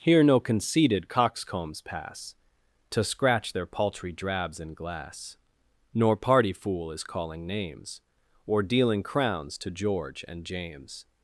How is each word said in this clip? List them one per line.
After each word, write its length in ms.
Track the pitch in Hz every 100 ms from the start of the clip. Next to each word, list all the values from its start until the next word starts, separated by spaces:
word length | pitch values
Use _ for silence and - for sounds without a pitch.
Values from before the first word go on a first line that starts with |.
Here 200 | - 165
no 160 | 147 131
conceited 680 | - 107 - 160 147 98 82
coxcombs 720 | 127 117 - - 98 80 78
pass, 500 | - 80 - - - _ _ _ _ _ _
To 140 | 117
scratch 500 | 101 - 135 117 -
their 140 | 95 87
paltry 480 | - 104 - 92
drabs 440 | 80 95 95 85 78
in 140 | 80
glass; 640 | 78 85 82 69 - - - _ _ _ _ _
Nor 220 | 117 113 107
party 380 | - 131 104
fool 360 | 90 104 90 82
is 140 | 78
calling 420 | - 95 82 80 85
names, 540 | 104 90 57 - - _ _ _ _ -
Or 160 | 107
dealing 400 | 95 123 120 104
crowns 560 | - 143 127 87 71 -
to 120 | 95
George 540 | 85 104 95 71 67 -
and 200 | 87 82
James. 580 | 92 85 73 - - - _